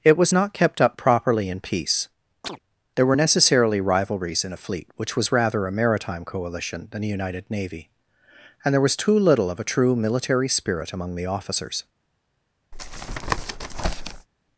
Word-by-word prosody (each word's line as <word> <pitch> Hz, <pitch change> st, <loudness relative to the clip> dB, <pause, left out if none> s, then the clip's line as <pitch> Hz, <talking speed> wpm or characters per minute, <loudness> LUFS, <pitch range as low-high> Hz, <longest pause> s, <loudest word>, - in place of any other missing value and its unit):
It 155 Hz, 0 st, +8 dB
was 180 Hz, 0 st, +4 dB
not 195 Hz, +3 st, +2 dB
kept 165 Hz, -2 st, +1 dB
up 125 Hz, -2 st, +4 dB
properly 115 Hz, -5 st, +2 dB
in 90 Hz, +1 st, -7 dB
peace, -, -, -1 dB, 0.9 s
there 130 Hz, -, +4 dB
were 135 Hz, 0 st, +4 dB
necessarily 140 Hz, -, +5 dB
rivalries 95 Hz, -2 st, -1 dB
in 95 Hz, -, -9 dB
a 85 Hz, -, -10 dB
fleet -, -, -8 dB
which -, -, -6 dB
was -, -, 0 dB
rather 110 Hz, -5 st, +1 dB
a -, -, -7 dB
maritime 105 Hz, -5 st, -1 dB
coalition 85 Hz, -1 st, -8 dB
than 105 Hz, -1 st, -8 dB
a -, -, -3 dB
united 95 Hz, -2 st, -6 dB
navy, 90 Hz, -7 st, -8 dB, 0.8 s
and 140 Hz, -, +2 dB
there 135 Hz, -, +4 dB
was 140 Hz, -1 st, +3 dB
too 215 Hz, 0 st, +3 dB
little 160 Hz, -, +4 dB
of 90 Hz, -, -10 dB
a -, -, -4 dB
true 125 Hz, -1 st, +2 dB
military 125 Hz, +3 st, 0 dB
spirit -, -, -1 dB
among 90 Hz, 0 st, -8 dB
the 90 Hz, +1 st, -6 dB
officers. 95 Hz, 0 st, -4 dB
110 Hz, 155 wpm, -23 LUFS, 95-130 Hz, 0.9 s, It